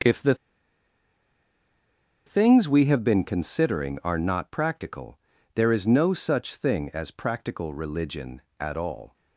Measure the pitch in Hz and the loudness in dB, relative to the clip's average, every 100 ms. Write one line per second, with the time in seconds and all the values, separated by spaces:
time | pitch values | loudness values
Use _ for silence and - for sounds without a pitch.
0 | 120 113 139 127 _ _ _ _ _ _ | 2 2 0 -2 _ _ _ _ _ _
1 | _ _ _ _ _ _ _ _ _ _ | _ _ _ _ _ _ _ _ _ _
2 | _ _ _ 202 226 254 165 143 139 139 | _ _ _ 2 6 6 6 4 4 2
3 | 110 101 90 92 80 - 160 87 69 69 | 4 2 2 -4 -2 0 0 0 -4 -4
4 | 87 85 87 90 - - 160 - 78 - | -4 -2 0 -2 -4 -4 -4 -4 -10 -12
5 | 58 - _ _ _ - 113 113 98 127 | -14 -18 _ _ _ 0 2 2 4 4
6 | 170 180 - 135 - - 147 95 73 80 | 4 -2 -2 -2 -4 -6 -2 -2 -4 -8
7 | 80 - 127 117 - - 80 71 78 80 | -10 -6 -6 -4 -8 -8 -8 -6 -6 -4
8 | 80 76 64 65 _ _ 76 76 87 57 | -6 -8 -10 -14 _ _ -8 -6 -6 -10
9 | 55 _ _ | -16 _ _